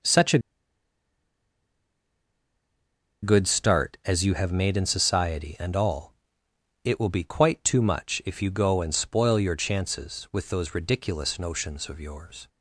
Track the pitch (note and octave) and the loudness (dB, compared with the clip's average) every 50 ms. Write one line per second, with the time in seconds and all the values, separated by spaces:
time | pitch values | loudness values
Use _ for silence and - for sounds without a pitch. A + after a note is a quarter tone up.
0 | - - - F3 E3+ - - C#3 - _ _ _ _ _ _ _ _ _ _ _ | 0 4 4 4 6 6 4 2 2 _ _ _ _ _ _ _ _ _ _ _
1 | _ _ _ _ _ _ _ _ _ _ _ _ _ _ _ _ _ _ _ _ | _ _ _ _ _ _ _ _ _ _ _ _ _ _ _ _ _ _ _ _
2 | _ _ _ _ _ _ _ _ _ _ _ _ _ _ _ _ _ _ _ _ | _ _ _ _ _ _ _ _ _ _ _ _ _ _ _ _ _ _ _ _
3 | _ _ _ _ G#2+ G2+ G#2 G2+ F#2+ - - - - A2 F#2 D#2 C#2 - - _ | _ _ _ _ 2 4 4 4 6 4 -2 0 4 4 4 4 2 -2 -6 _
4 | _ - F#2 E2+ F#2 G2 F#2 - G2 F2+ F2+ F2+ F#2+ G2 F#2 G2 F#2+ - - F#2+ | _ -2 0 2 2 0 0 0 -2 -2 0 0 0 2 2 0 0 0 0 0
5 | - - - F2+ F2 E2+ D#2+ D2+ D2+ D2+ D#2 - F2 F2+ F2+ F#2+ G#2+ G2+ D2+ C#2 | 0 2 2 2 0 0 -4 -6 -8 -10 -10 -8 -6 -4 -2 0 0 0 -2 -4
6 | - - _ _ _ _ _ _ _ _ _ _ _ _ _ _ _ A#2+ A#2+ - | -10 -16 _ _ _ _ _ _ _ _ _ _ _ _ _ _ _ -4 -2 0
7 | A2+ G2 F2+ F#2+ E2+ _ - - D3+ E3 - _ _ - - B2+ A2+ G2+ E2+ - | -2 -2 0 -2 -4 _ 2 4 4 4 4 _ _ 2 2 4 4 2 0 -2
8 | - - - - - G2 F#2 - G2+ F#2+ F#2 G2+ G#2 F#2+ F#2+ F#2 E2+ D#2+ D#2 - | -4 -6 -8 -6 -6 -8 -6 -2 -4 -2 0 2 2 2 2 0 0 -2 -2 -4
9 | - - - A2 A#2 A#2+ A2+ G#2+ G2+ F#2 E2+ - - - G2+ G2 F2+ - - - | -4 -2 0 2 4 4 4 2 2 0 -2 -2 -2 -2 -2 -2 -2 -4 -6 -8
10 | - E2 - - - _ - G2+ - - G2+ F#2 F2 E2 - F2 E2 F2 B2+ B2+ | -10 -12 -12 -14 -14 _ -6 -6 -4 -2 -4 -4 -4 -4 -4 -6 -2 -2 -2 -2
11 | - - F2 D2+ D2 - - - F2+ E2+ D#2+ - - E2 D2+ C#2+ - - D2+ D2+ | -2 -6 -4 -4 -4 -6 -6 -4 -6 -6 -4 -6 -6 -6 -8 -10 -10 -12 -10 -12
12 | D2+ D2 D2 C#2+ E2 - - - - _ _ _ | -12 -12 -12 -14 -16 -18 -18 -20 -20 _ _ _